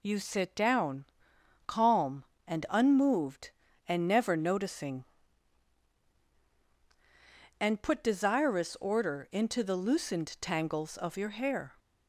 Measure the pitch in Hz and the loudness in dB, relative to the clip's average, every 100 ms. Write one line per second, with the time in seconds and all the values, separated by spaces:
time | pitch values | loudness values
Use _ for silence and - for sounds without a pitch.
0 | 202 208 - 208 180 - 220 254 156 135 | -4 -6 -4 -4 -4 0 2 2 0 -6
1 | 139 _ _ _ _ _ - 220 226 220 | -12 _ _ _ _ _ -8 2 4 4
2 | 143 139 - _ - 160 - 208 262 269 | 2 -6 -14 _ -6 -6 0 4 6 6
3 | 277 214 139 - - _ _ _ - 175 | 6 2 0 -6 -20 _ _ _ -4 0
4 | 175 214 233 165 165 190 196 - 143 131 | 4 2 2 0 0 -2 -4 -8 -8 -8
5 | - _ _ _ _ _ _ _ _ _ | -12 _ _ _ _ _ _ _ _ _
6 | _ _ _ _ _ _ _ _ _ _ | _ _ _ _ _ _ _ _ _ _
7 | _ _ - - - _ 208 214 - 302 | _ _ -20 -20 -20 _ 0 0 0 0
8 | 233 190 202 240 302 185 165 - 196 220 | 0 0 2 2 2 2 -2 -4 -2 0
9 | 190 143 - 190 226 247 196 185 190 320 | 0 -4 -6 -2 -2 -2 -2 -2 0 0
10 | - 175 156 - - 160 160 156 156 - | 0 -4 -4 -8 -4 -2 -2 -4 -6 -8
11 | 175 190 208 208 269 240 135 - _ _ | -8 -6 -8 -4 -4 -4 -8 -18 _ _